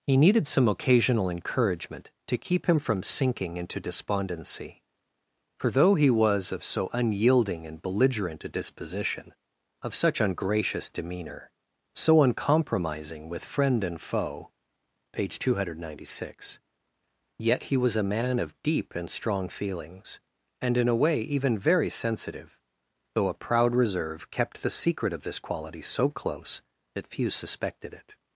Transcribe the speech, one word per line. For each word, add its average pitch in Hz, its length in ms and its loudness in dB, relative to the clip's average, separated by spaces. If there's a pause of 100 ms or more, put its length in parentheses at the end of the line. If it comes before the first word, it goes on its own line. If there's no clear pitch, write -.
He 135 140 4
needed 175 300 6
some 127 200 4
occasional 113 600 4
encouragement 87 800 -4 (160)
to 123 100 -2
keep - 300 -2
him 165 120 4
from 101 240 0
sinking 117 540 0
into 87 220 -6
despondency; 92 1000 -4 (760)
for 127 120 0
though 147 240 4
he 151 160 4
was 110 420 4
of 90 120 -6
so - 280 -2
unyielding 107 760 2
and 80 140 -12
belligerent 98 640 0
a 87 60 -8
disposition, - 840 -6 (480)
of 120 100 -4
such - 260 0
ungracious 101 720 0
demeanor, 85 600 -8 (420)
so 160 300 6
uncompromising 85 1040 0
with 82 160 -6
friend 135 380 2
and 85 180 -4
foe, 80 480 -4 (600)
(page 98 260 -4
two 127 160 0
hundred 90 260 -2
ninety 78 460 -6
six) - 320 -10 (800)
yet 113 260 0
he 139 140 0
was 123 180 2
a 101 140 2
man 120 300 0
of 82 240 -4
deep 151 320 -2
and 87 160 -4
strong 98 380 -2
feelings, 92 720 -8 (400)
and 123 180 0
in 123 100 4
a 120 80 4
way 139 260 2
even 135 380 0
very 139 320 2
sensitive - 680 -4 (560)
though 104 140 0
a 90 80 -2
proud 120 400 2
reserve 90 560 0
kept - 320 -4
the 123 80 0
secret 135 420 0
of 78 80 -8
this 87 160 -6
quality 80 460 -8
so - 260 0
close - 540 -6 (320)
that 101 100 -6
few 120 240 -2
suspected - 640 -6
it. - 220 -20 (200)